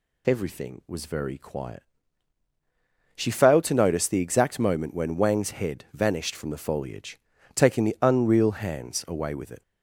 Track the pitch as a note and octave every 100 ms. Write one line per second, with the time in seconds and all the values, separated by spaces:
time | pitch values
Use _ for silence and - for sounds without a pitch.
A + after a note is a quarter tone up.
0 | _ _ - B2 F#2 - B1+ B1+ - E2+
1 | - D#2 C#2 C#2 - - B1+ G1+ _ _
2 | _ _ _ _ _ _ _ _ _ _
3 | _ - - - C3 D#3 - C3 G2+ E2+
4 | - G2 F2 A#2+ B2+ - A2 E2 D#2 E2+
5 | E2 E2 G#2+ G#2+ G2+ - F2 C#2 - -
6 | G#2+ E2+ - - D#2+ D2+ - D2+ C2+ G#1
7 | - - _ _ _ - C3 B2 A2 -
8 | C3 B2+ A#2 A2+ A2 G2+ G2+ D2+ A#1+ -
9 | - D#2+ D2+ C#2+ B1 A#1+ _ _